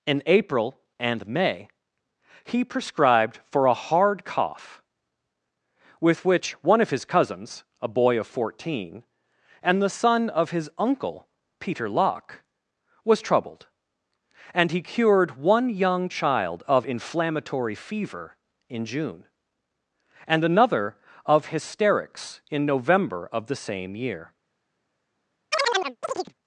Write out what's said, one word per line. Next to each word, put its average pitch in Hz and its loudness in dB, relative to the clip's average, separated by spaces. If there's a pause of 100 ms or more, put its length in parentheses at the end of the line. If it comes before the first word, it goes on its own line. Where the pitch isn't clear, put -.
In 143 0
April 139 2 (200)
and 117 -4
May 110 -2 (760)
he 240 -2
prescribed 123 2
for 135 2
a 120 6
hard 190 2
cough - -4 (1200)
with 165 2
which 180 2 (100)
one 208 6
of 208 2
his 131 -4
cousins, 107 -2 (180)
a 123 -4
boy 123 4
of 104 -4
fourteen, 110 -8 (580)
and 180 2
the 196 0
son 233 2
of 160 0
his 165 -6
uncle, 196 -2 (320)
Peter 123 -6
Locke, 123 -4 (640)
was 220 4
troubled, 95 0 (880)
and 170 2
he 175 -2
cured 185 2
one 214 2
young 180 0
child 104 -2
of 127 2
inflammatory 135 -4
fever 131 -10 (320)
in 113 -6
June 110 -8 (1000)
and 160 0
another 165 2 (300)
of 151 2
hysterics - -4 (100)
in 147 -2
November 135 0
of 113 -6
the 139 -4
same 95 -8
year. 101 -8 (2250)